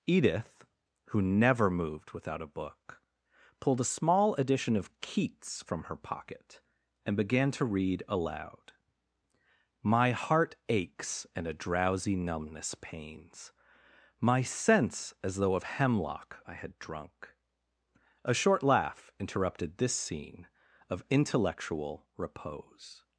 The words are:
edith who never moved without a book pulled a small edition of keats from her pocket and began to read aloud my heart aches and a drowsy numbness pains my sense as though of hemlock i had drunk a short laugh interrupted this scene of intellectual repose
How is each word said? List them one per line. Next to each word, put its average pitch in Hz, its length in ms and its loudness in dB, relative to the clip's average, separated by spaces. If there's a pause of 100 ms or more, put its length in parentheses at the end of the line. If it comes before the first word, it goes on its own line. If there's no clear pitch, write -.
edith 113 580 2 (440)
who 107 120 2
never 107 480 6
moved 80 420 -4
without 80 300 -8
a 80 60 -10
book - 540 -12 (580)
pulled 131 200 0
a - 160 -2
small 190 400 2
edition 131 400 0
of - 240 -4
keats - 640 -4
from 82 220 -6
her 82 120 -8
pocket - 640 -12 (460)
and 107 100 0
began 123 360 2
to - 140 -2
read 95 420 0
aloud 80 680 -6 (1080)
my 117 260 4
heart 156 460 0 (140)
aches - 680 -4
and 85 100 -4
a 80 80 -4
drowsy 92 600 0
numbness 78 600 -6
pains - 760 -16 (720)
my 127 200 4
sense - 800 2
as 95 140 -4
though 98 200 2
of 90 80 -2
hemlock 98 840 -2
i 87 80 -16
had - 260 -14
drunk - 560 -14 (920)
a 123 80 2
short 196 300 2
laugh 113 560 2
interrupted 92 600 -4
this 123 160 0
scene 80 520 -10 (420)
of 90 200 -4
intellectual 87 1040 0
repose - 880 -12 (140)